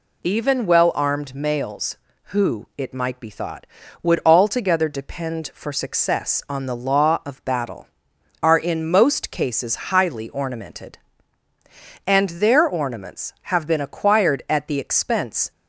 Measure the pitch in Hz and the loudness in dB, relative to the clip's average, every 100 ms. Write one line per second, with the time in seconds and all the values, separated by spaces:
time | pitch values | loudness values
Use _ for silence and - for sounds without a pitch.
0 | _ _ 175 208 233 262 196 170 170 - | _ _ -2 0 0 0 4 6 6 2
1 | 143 147 139 131 151 151 113 101 - - | 0 0 -6 -4 -2 -2 -4 -6 -10 -10
2 | _ _ - 202 190 110 95 - 135 131 | _ _ -4 0 0 -2 -8 -8 -8 -4
3 | 127 127 110 - 95 80 _ - - - | -4 -6 -12 -8 -8 -8 _ -20 -20 -6
4 | 170 170 165 170 202 254 190 165 156 143 | 0 4 6 6 6 2 0 0 0 -2
5 | - - 165 165 160 - 151 139 135 - | -10 -8 -4 -4 -8 -8 -8 -6 -6 -4
6 | - 151 - - - 139 131 120 127 139 | -2 -2 -2 -6 -4 -6 -4 -4 0 4
7 | 156 165 147 127 - 123 117 90 - _ | 4 2 -4 -8 -2 -2 -2 -10 -16 _
8 | _ _ _ _ 160 165 175 165 160 185 | _ _ _ _ 2 4 2 -2 2 4
9 | 269 - - - 135 - 117 - - 185 | 4 2 -8 -4 -4 -2 -6 -8 -2 0
10 | 185 120 110 135 135 120 90 - - - | 0 -4 -8 -6 -6 -6 -12 -14 -18 -18
11 | _ _ _ _ _ _ _ - - - | _ _ _ _ _ _ _ -20 -20 -10
12 | - 196 196 170 214 262 330 175 139 117 | 0 2 2 0 4 4 4 0 -2 -4
13 | 95 - - _ - 175 151 156 143 - | -10 -10 -14 _ -2 -2 0 -2 -2 0
14 | 202 214 180 139 - 151 - 139 - - | 2 4 2 0 -2 -4 -2 -6 -2 -4
15 | - 226 123 - - _ | -2 -2 -2 -6 -8 _